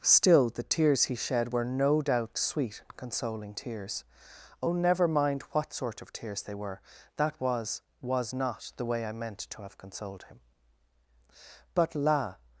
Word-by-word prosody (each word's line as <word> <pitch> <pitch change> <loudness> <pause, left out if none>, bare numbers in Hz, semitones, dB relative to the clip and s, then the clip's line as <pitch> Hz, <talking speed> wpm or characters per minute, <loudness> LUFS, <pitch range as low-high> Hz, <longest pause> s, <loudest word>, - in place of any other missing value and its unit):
"Still, 155 -10 +9
the 120 +1 -6
tears 145 0 +5
he 125 - -3
shed 120 0 -1
were, 120 -1 +1
no 135 +4 +3
doubt, 120 -6 0
sweet 125 -8 -1
and - - -18
consoling 110 -4 -5
tears!" 105 -2 -6 0.6
"Oh, 170 - +1
never 175 0 +4
mind 145 -3 +2
what 150 0 -1
sort 120 -5 -5
of - - -15
tears 105 -3 -6
they 105 - -8
were, 100 -2 -7 0.3
that 155 +1 0
was 120 -4 -1 0.2
was 125 -2 -1
not 130 -3 -4
the 125 - -4
way 115 -1 -1
I 110 - -5
meant 115 -2 -7
to 105 - -8
have 100 0 -14
consoled 95 0 -10
him. - - -22 1.3
But 170 -2 +2
la! 145 -9 +1
120 Hz, 165 wpm, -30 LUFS, 110-145 Hz, 1.3 s, Still